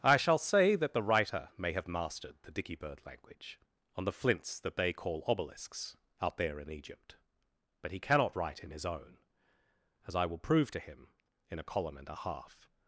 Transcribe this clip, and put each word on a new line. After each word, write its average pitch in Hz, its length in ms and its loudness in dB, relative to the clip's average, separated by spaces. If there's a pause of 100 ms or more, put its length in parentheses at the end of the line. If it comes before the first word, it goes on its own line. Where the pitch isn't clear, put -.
I 135 140 8
shall 160 220 4
say 202 360 6
that 156 180 0
the 113 100 2
writer 101 540 2
may 87 160 -2
have 90 140 -4
mastered 85 540 -6
the - 100 -18
dicky 90 220 -4
bird 73 320 -10
language - 540 -16 (360)
on 98 100 -4
the 95 60 2
flints - 480 0
that - 160 -6
they 90 180 2
call 80 340 -4
'obelisks' - 680 -4 (240)
out - 200 -2
there 76 240 -2
in 73 100 -12
Egypt, - 460 -14 (640)
but 87 100 -8
he 95 80 -8
cannot 139 380 2
write 80 260 -2
in - 80 -12
his 78 140 -10
own, 85 320 -6 (920)
as 92 80 -10
I 90 100 2
will 85 140 -4
prove 156 320 4
to - 80 -6
him - 300 -14 (400)
in 82 100 -6
a 78 60 -8
column 80 320 -4
and 69 120 -12
a 76 60 -10
half. - 540 -10 (180)